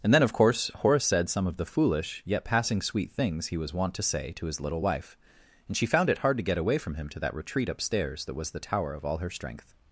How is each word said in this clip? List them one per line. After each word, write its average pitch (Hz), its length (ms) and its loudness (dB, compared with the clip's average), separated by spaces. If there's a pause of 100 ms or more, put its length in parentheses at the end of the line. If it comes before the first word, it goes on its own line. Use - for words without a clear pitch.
And 107 100 8
then, 147 100 8
of 117 100 2
course, - 420 6
Horace 139 300 4
said 90 220 4
some 98 180 0
of 85 120 -2
the 85 80 -2
foolish, 95 600 0
yet 98 200 -2
passing 117 360 0
sweet - 300 -4
things 87 360 -2
he 87 100 -4
was 78 160 -4
wont 92 220 -2
to - 60 -6
say 69 320 -4
to - 120 -8
his 76 140 -6
little 76 220 -4
wife, 85 380 -2 (500)
and 95 80 -6
she 117 120 0
found 170 200 2
it - 120 0
hard 131 180 2
to 101 60 -4
get 87 140 2
away 107 200 0
from 78 160 -6
him 73 160 -6
to - 100 -12
that - 140 -2
retreat 90 360 -4
upstairs 76 560 -4
that 67 100 -8
was 78 160 -6
the 80 80 -8
tower 82 340 -2
of 78 100 -10
all 76 140 -2
her 87 120 -4
strength. - 440 -12 (180)